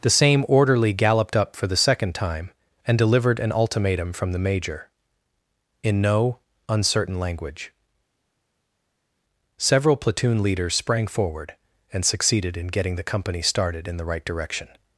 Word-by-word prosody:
The - - +1
same 145 -2 +6
orderly 135 -6 +4
galloped 110 +3 +2
up 105 -3 0
for - - -4
the 95 -1 -4
second 110 -5 +3
time 85 -2 -6 0.4
and 120 -1 +3
delivered 120 +1 +3
an 115 -2 -2
ultimatum 100 -6 -1
from 90 +1 -5
the 90 - -4
major 95 -1 -4 0.9
in 100 -2 0
no 110 +5 +1 0.3
uncertain 105 -3 0
language. 85 -2 -8 1.9
Several 140 +2 +4
platoon 115 -2 0
leaders 90 -4 -1
sprang 115 -2 0
forward 85 -8 -5 0.4
and 95 -2 -5
succeeded 90 -2 +2
in 85 +1 -8
getting 90 0 -3
the 90 - -7
company 95 -4 -5
started 85 -1 -1
in 85 0 -8
the 85 - -7
right 85 -1 -6
direction. 85 -2 -6
100 Hz, 145 wpm, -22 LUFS, 90-115 Hz, 1.9 s, same